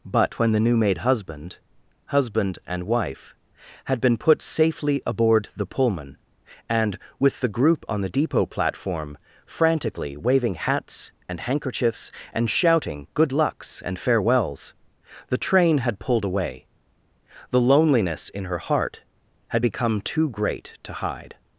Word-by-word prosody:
But - - 0
when 115 -1 +3
the 110 - +2
new 120 +2 +3
made 105 -4 +2
husband 90 - -2 0.5
husband 110 -9 0
and 90 0 -5
wife 110 - -3 0.5
had 130 -3 -1
been 125 -3 +4
put 155 +8 +4
safely 150 -3 +1
aboard 115 -2 +3
the 105 -3 -4
Pullman, 90 - -2 0.5
and, 110 -4 0 0.2
with 140 0 +3
the 125 - +1
group 135 +9 +2
on 105 -2 -2
the 95 - -2
depot 145 +8 +1
platform 80 -6 -4 0.3
frantically 130 - -1
waving 120 - +1
hats 80 - -2 0.2
and 90 -2 -6
handkerchiefs 125 - -1 0.2
and 115 0 0
shouting 155 - +2
good 155 -2 +3
lucks 155 +3 0
and 90 +1 -4
farewells, 115 - +1 0.6
the 125 - +1
train 175 -3 +4
had 120 -6 -2
pulled 115 +1 0
away, 90 -9 -3 0.8
the 125 - +4
loneliness 125 - +4
in 100 -1 -7
her 90 -1 -3
heart - - -2 0.4
had 115 - 0
become 115 -2 0
too 160 +6 +1
great 105 -3 -4
to - - -9
hide. - - -7
115 Hz, 140 wpm, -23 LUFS, 95-135 Hz, 0.8 s, been